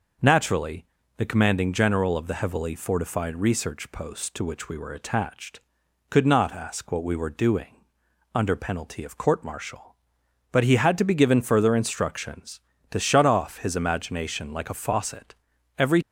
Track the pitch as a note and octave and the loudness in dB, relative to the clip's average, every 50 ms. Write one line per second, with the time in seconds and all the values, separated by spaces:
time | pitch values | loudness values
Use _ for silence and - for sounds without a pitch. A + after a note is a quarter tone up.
0 | _ _ _ _ - C#3+ D#3 D#3 - - G2+ D#2+ D2+ D#2 D#2+ F2 _ _ _ _ | _ _ _ _ 4 4 4 4 2 0 -2 -2 -2 -4 -10 -12 _ _ _ _
1 | _ _ _ - A2+ - - A2 G#2+ G#2 G2 F2+ F#2 F#2 F2+ - A2 G#2+ G#2 F#2+ | _ _ _ -6 -4 0 4 4 4 4 4 2 0 -2 2 2 2 2 2 2
2 | F#2+ F#2 F2 D#2+ D#2+ E2+ F2 - - F#2 F2 E2 E2 E2 D#2+ - - - F#2+ F2 | 0 0 0 -2 -4 -6 -6 -4 -4 -4 -4 -4 -4 -6 -6 -8 -4 -2 -2 -2
3 | E2 - - F2 E2+ E2 D#2+ E2+ F#2+ A#2 A2+ - - - D2 - - - - - | -2 -4 -4 -4 -4 -4 -4 0 0 0 0 0 -2 -6 -8 -10 -16 -14 -12 -10
4 | D#2+ D#2 - - - - _ - - E2 D2+ - - - E2 D2+ D2 - D2 D2 | -10 -10 -10 -10 -10 -10 _ -6 -6 -6 -6 -8 -10 -12 -10 -10 -10 -12 -12 -12
5 | - - - A2+ F#2+ - - - - - - - _ _ _ _ _ _ _ _ | -8 -2 -2 -2 -2 -4 -10 -16 -18 -18 -18 -20 _ _ _ _ _ _ _ _
6 | _ _ - C#3+ C3 C#3+ C#3+ B2+ G2+ D#2+ E2+ E2+ D#2+ E2 - - - - F2 E2 | _ _ 2 4 6 6 4 4 2 0 -2 -10 -12 -10 -10 -12 -8 -6 -6 -4
7 | E2+ F2 F2 D#2+ D#2+ D#2 D2+ - A#2 A#2 G#2+ F2 - - _ _ _ _ _ _ | -2 -2 -2 -2 -4 -6 -4 0 2 2 2 2 -2 -8 _ _ _ _ _ _
8 | _ _ _ _ _ _ - B2 G#2+ F#2+ F#2 - - - G2 E2+ D#2 - - - | _ _ _ _ _ _ -2 0 0 0 0 -2 -2 -6 -6 -6 -8 -10 -12 -12
9 | D2+ C#2 - - - - E3 - - D#2+ D2 C#2+ - - - - - - _ _ | -12 -12 -12 -2 0 0 0 0 -4 -12 -12 -10 -12 -14 -14 -16 -20 -20 _ _
10 | _ _ _ _ _ _ _ _ _ _ - B2+ A#2+ B2+ B2+ A2+ A2+ E3+ F3+ F3 | _ _ _ _ _ _ _ _ _ _ 2 2 4 6 4 4 4 2 2 2
11 | G3+ F#3+ F#3+ D3 C#3 B2 B2+ B2 A#2 - A#2 G#2+ G#2 A2+ A2+ A2+ A2 - - - | 2 0 4 4 6 6 6 2 4 4 4 4 6 4 4 2 0 -2 -2 -4
12 | F#2+ D#2+ - - - - D2+ E2 _ - - - _ _ _ _ _ _ - G2+ | -4 -4 -4 -8 -12 -10 -12 -16 _ -18 -20 -20 _ _ _ _ _ _ -6 -4
13 | - - - C#3 D3 C#3+ A#2 G2 D#2 - - - - G2+ F2 F2+ E2+ E2+ E2 E2 | 0 4 4 6 6 6 4 2 0 -4 -12 -8 -6 -4 -2 -2 0 0 -2 -2
14 | - - F#2 E2+ D#2+ D#2+ - - - D2 D2+ E2 E2 - E2 - - - A2 G#2+ | -4 -6 -6 -6 -6 -6 -8 -8 -10 -8 -8 -8 -8 -8 -10 -8 -4 -2 -2 -2
15 | - - - - - _ - _ _ _ _ _ _ _ _ - C#3 C3+ D#3+ E3+ | -2 -6 -12 -12 -18 _ -20 _ _ _ _ _ _ _ _ -2 0 2 2 0
16 | - _ | 2 _